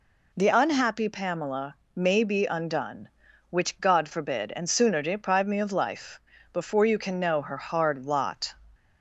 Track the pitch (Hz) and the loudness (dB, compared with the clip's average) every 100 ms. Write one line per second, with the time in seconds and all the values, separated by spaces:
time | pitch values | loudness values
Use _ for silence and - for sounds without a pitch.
0 | _ _ _ - 196 220 302 277 240 220 | _ _ _ 0 4 6 4 4 0 0
1 | 214 202 190 170 143 131 139 - _ - | -4 -2 -4 -4 -4 -4 -6 -12 _ -2
2 | 180 202 214 202 202 165 165 156 113 123 | 2 2 2 0 0 -2 -2 -2 -4 -10
3 | 107 _ _ _ _ 175 175 - 190 175 | -20 _ _ _ _ -2 -2 0 4 4
4 | 151 170 151 123 104 - 170 - 240 160 | 2 -6 -4 -4 -4 -6 -4 2 2 2
5 | 147 208 - 190 196 202 208 185 113 98 | -2 -4 0 0 2 -2 0 0 -2 -4
6 | - - _ - _ 175 - 214 220 214 | -14 -20 _ -20 _ -6 0 2 4 2
7 | 196 185 175 151 139 139 - 165 156 135 | -2 -2 0 0 -2 -10 -4 0 0 0
8 | 131 143 110 - - - - _ _ _ | 0 0 0 -4 -12 -12 -20 _ _ _